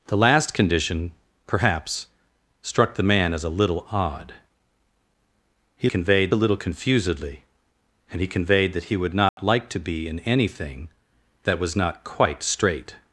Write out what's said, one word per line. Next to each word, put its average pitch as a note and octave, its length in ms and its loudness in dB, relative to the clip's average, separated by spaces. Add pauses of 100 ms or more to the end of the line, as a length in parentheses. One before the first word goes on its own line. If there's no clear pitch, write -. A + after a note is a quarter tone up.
The G#2 100 0
last C3 360 4
condition, E2+ 600 0 (340)
perhaps, G2 600 -2 (540)
struck - 340 0
the - 80 -2
man F#2+ 300 2
as D#2+ 100 -6
a E2+ 60 -4
little F2 420 0
odd; E2+ 420 -4 (1400)
he B2+ 120 0
conveyed G2 480 2
a A2+ 40 2
little G#2+ 200 2
confusedly, F2 880 -2 (680)
and E2 100 -6
he F#2 60 0
conveyed F#2+ 460 2
that F2 120 -6
he G#2 120 -2
would F2+ 180 -2
not G2+ 280 0
like A2+ 280 0
to G2+ 80 -6
be D#2+ 280 -6
in D#2+ 140 -8
anything F2 680 -2 (560)
that F#2 140 0
was F2 160 -4
not F2+ 300 -2
quite - 380 0
straight. - 540 -2 (160)